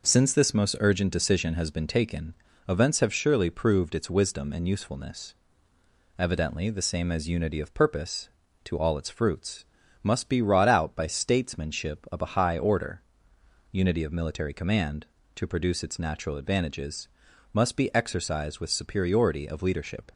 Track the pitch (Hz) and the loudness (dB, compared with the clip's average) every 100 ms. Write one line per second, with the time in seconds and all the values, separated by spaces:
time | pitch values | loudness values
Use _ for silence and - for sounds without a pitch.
0 | - 123 135 - 139 107 101 - 104 95 | 6 6 6 4 4 2 0 4 4 4
1 | 95 85 - 95 82 82 80 80 78 117 | 2 0 2 2 2 -2 -2 -2 -2 0
2 | 113 76 80 - _ _ - 92 131 - | -2 -6 -10 -14 _ _ -4 2 2 4
3 | 110 - 147 135 87 - 113 98 85 80 | 0 2 2 2 2 2 2 4 2 -4
4 | - 87 98 - 71 78 87 98 - 69 | 0 2 2 0 -6 -4 -2 -2 -4 -10
5 | 67 - - _ _ _ _ _ _ _ | -10 -12 -16 _ _ _ _ _ _ _
6 | _ - 90 85 78 69 101 101 - 87 | _ -2 0 2 0 -2 -4 -2 -4 -2
7 | 87 82 78 85 82 78 73 - 151 76 | 0 -2 0 -2 0 -2 -6 0 0 0
8 | 78 - - _ _ _ - 80 80 73 | -6 -10 -12 _ _ _ -8 -2 0 0
9 | - - 113 78 - - - _ _ _ | -6 -2 -2 0 -10 -16 -20 _ _ _
10 | 101 120 - 127 104 95 104 104 78 - | -2 -2 0 0 4 6 6 4 2 -4
11 | 80 - - 123 123 - 78 - 80 76 | -4 -4 2 0 0 -6 -6 -6 -6 -8
12 | - - 80 - 90 85 101 95 - - | -10 -8 -2 2 2 2 2 2 -2 -12
13 | _ _ _ _ _ _ _ 95 92 82 | _ _ _ _ _ _ _ 2 2 2
14 | 76 85 80 - 73 71 85 95 78 76 | -2 -2 -4 -4 -6 -4 0 2 0 -4
15 | - _ _ - 92 87 90 87 - - | -10 _ _ -8 -4 0 0 -2 -6 -6
16 | 82 76 - 73 69 98 80 - 71 - | -6 -4 -6 -6 -2 -2 -2 -6 -8 -10
17 | - _ _ _ _ 104 120 - 131 117 | -16 _ _ _ _ 0 0 0 2 2
18 | - 90 - 78 76 - 82 - - 101 | 0 -6 -2 -4 -4 -6 -6 -4 -2 -2
19 | 90 104 110 71 73 78 92 82 - - | 2 4 2 0 -8 -2 -2 -2 -6 -14
20 | - | -14